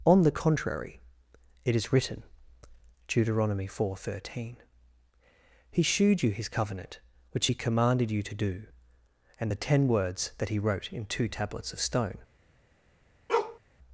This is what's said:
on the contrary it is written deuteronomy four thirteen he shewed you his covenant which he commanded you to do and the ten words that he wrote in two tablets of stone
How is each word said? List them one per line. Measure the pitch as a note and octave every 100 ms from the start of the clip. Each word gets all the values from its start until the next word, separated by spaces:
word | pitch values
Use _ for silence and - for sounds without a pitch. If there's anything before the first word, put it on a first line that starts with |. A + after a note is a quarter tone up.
on | - F#3+
the | D#3
contrary | D3 D#3+ D3+ - - B1 - - - _ - - -
it | B2
is | A#2 -
written | C3+ - A2+ - - - - - - - _ -
deuteronomy | B2 A2+ A2 G#2+ G2+ F#2+
four | - G#2 F#2+
thirteen | - G2 - B2 A#2 A#2+ - _ _ _ _ _ _ _ _ _ _
he | -
shewed | D#3+ - G3+ G3
you | A#2
his | G2 G#2+
covenant | - G#2 F#2+ - - - - _
which | A#2+ -
he | B2
commanded | A#2+ A2+ A#2+ B2+ A2+
you | G#2+
to | G#2 G#2
do | G#2 F#2 G#2+ - _ _ _ _ _ -
and | A2+
the | G#2
ten | - C#3+ C3+
words | A2+ F#2 F#2 - -
that | -
he | G#2
wrote | G#2+ G2 -
in | D#3+ G#2+
two | - A#2
tablets | - G#2 - -
of | -
stone | - B2+ G#2 - - _ _ _ _ _ _ _ _ _ - A4+ - - _ _ -